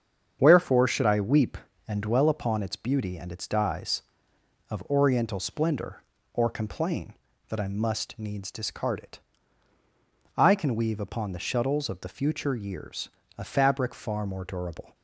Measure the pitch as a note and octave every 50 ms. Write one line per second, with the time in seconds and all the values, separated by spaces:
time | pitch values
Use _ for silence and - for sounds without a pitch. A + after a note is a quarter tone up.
0 | _ _ _ _ _ _ _ _ C3 D3 F3 F3 - - C3 B2 B2+ B2 - -
1 | B2+ G#2+ G#2 G#2 G2 G#2 C#3 D3+ B2+ - - - - _ _ _ _ - G#2 G#2
2 | G2+ G#2+ A#2 B2+ D3 D#3 D3+ - - A#2+ A2 G#2+ G2 F#2 - _ - A#2+ C#3 C#3
3 | G#2+ F#2 F2+ E2 D#2 F2+ F2+ - - - G#2+ G#2+ G#2+ F#2 D#2+ F2 F2+ - - -
4 | _ _ _ _ _ _ _ _ _ _ _ _ _ _ A2 F#2 - - C#3+ C#3+
5 | C#3+ C#3 B2+ A#2+ A#2 A2 G#2+ F#2+ - - _ - D#3 E3 D3+ - - - G2+ -
6 | _ _ _ _ _ _ _ - A#2 A#2 - - A2 G#2 - - D#3 F#3+ E3 G#2
7 | D#2 - - _ _ _ _ _ _ _ - G#2+ G2+ G2 G2 G#2 A2+ A2+ G#2+ -
8 | - - - - G#2+ G#2 G#2 G#2 F#2+ - - - G#2+ - - - - B2+ A2 F2+
9 | - _ - - _ _ _ _ _ _ _ _ _ _ _ _ _ _ _ _
10 | _ _ _ _ _ _ _ - C3+ E3+ G3+ G3+ - C#3 A#2 A2 A#2 A2+ A2 G#2
11 | G2+ - - A#2 G#2+ G2+ F2+ - - - - B2 A#2 C3 C#3+ D3 C#3+ - G2 -
12 | - - - - C#3 D3+ D3 - - D3 C3 A2+ G2+ G2+ F#2 D#2 - - - -
13 | - - _ _ _ _ - - G2 - - C#3 C3+ C#3 C3+ - B2+ A#2+ - -
14 | - A2+ G#2+ G#2+ G#2 G2 F#2 F#2+ F#2 - - F2+ F2+ F2 E2 - - - _ _